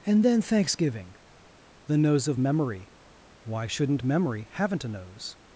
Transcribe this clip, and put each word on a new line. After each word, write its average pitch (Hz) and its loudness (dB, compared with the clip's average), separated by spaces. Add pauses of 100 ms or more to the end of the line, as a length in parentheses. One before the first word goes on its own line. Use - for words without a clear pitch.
And 208 4
then 240 4
Thanksgiving! 139 -2 (680)
The 151 2
nose 147 4
of 127 -2
Memory 131 0 (560)
why 113 -4
shouldn't 135 -2
Memory 127 -2
haven't 190 -4
a 120 -8
nose? 98 -12 (180)